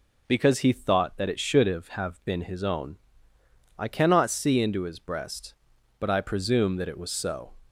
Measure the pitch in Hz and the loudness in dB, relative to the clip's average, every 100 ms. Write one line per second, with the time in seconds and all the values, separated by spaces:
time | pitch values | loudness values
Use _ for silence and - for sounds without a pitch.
0 | _ _ _ 123 143 131 131 123 - 92 | _ _ _ 4 4 4 2 2 2 2
1 | 87 - 95 87 - 143 104 85 - - | 2 -4 -6 -4 2 4 4 0 -8 -8
2 | 92 87 - 90 85 90 98 82 69 - | -8 -6 -6 -4 -4 -4 -2 -2 -6 -14
3 | _ - _ _ _ _ _ - 110 - | _ -20 _ _ _ _ _ -10 -8 0
4 | 160 175 120 - 147 127 110 101 87 82 | 4 4 4 -2 0 2 2 -2 -6 -10
5 | - 82 67 - - _ _ _ _ _ | -8 -8 -8 -12 -14 _ _ _ _ _
6 | 104 98 - 101 95 123 101 92 87 80 | -2 -2 0 -4 2 2 2 0 -6 -8
7 | 87 - 90 69 60 - - | -8 -6 -6 -8 -12 -20 -20